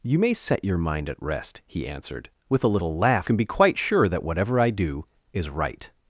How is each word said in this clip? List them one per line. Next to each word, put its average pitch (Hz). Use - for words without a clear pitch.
"You 131
may 226
set -
your 92
mind 78
at -
rest," -
he 65
answered, -
with 135
a 123
little 87
laugh 107
can 117
be 107
quite -
sure 165
that 85
whatever 98
I 120
do 78
is 82
right." 71